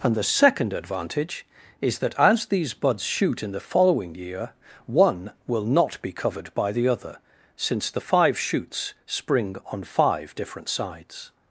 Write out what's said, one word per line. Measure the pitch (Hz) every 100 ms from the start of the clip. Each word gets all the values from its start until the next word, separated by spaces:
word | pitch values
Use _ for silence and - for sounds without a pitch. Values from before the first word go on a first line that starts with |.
And | 127
the | 110
second | 101 - 180 - 113
advantage | 92 82 95 87 - 165 - - - - _
is | 131 -
that | 123 -
as | 151 220
these | - 190 147
buds | - 139 107
shoot | - - 190 120
in | 104
the | 95
following | - 185 185 139 90
year, | 92 90 92 117 _ - -
one | - 127 185 90 92 _ -
will | 117
not | 107 151 151 -
be | 95
covered | - 117 87 87
by | - 101
the | 110 123
other, | 120 82 78 _ _ _
since | - - 113 -
the | -
five | - 180 160 120
shoots | - 139 - - - -
spring | - - - 131 101 101 -
on | 101
five | 90 - 143 80 78
different | - 101 - -
sides. | - 98 85 82 - - _ _